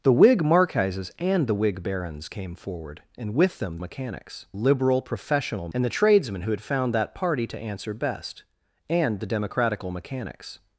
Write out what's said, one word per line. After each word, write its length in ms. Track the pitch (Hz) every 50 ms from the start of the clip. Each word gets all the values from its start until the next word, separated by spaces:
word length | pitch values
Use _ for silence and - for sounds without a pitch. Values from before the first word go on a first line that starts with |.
| _
The 80 | 139
Whig 320 | 123 127 185 240 262 190 156
Marquises 680 | 151 165 180 180 175 - 120 95 98 92 95 95 - - -
and 260 | 170 185 196 185 143
the 80 | 110 104
Whig 300 | 101 110 107 95 92 87
Barons 440 | 104 95 92 90 85 76 76 78
came 280 | - - 101 95 90 87
forward, 480 | - - 104 90 85 80 73 76 - _ _ _ -
and 160 | 117 107 104
with 240 | 131 180 185 -
them 220 | - - 90 82
mechanics 720 | 82 90 87 - - 131 123 95 - - - - - - _ -
liberal 480 | 101 110 131 143 127 131 131 127 131
professional 680 | - - 120 - - - 147 143 - - 117 98 85 85 -
and 100 | 127 123
the 60 | 120
tradesmen 520 | - - 208 214 208 202 147 120 98 90
who 100 | 90 113
had 100 | 107 101
found 320 | - - 143 135 127 123 113
that 180 | 113 104 -
party 360 | _ - 185 175 156 127 117 113
to 100 | - -
answer 340 | 117 110 101 98 - 113
best, 520 | 104 117 147 135 107 - - - - - _ _ _ _ _ _ _ _ _ -
and 300 | 165 175 160 120 107 98
the 80 | 107
democratical 640 | 92 110 107 104 98 - 123 120 113 107 - - 92
mechanics. 680 | 90 87 - - 131 131 113 78 - _ - - - - _ _ _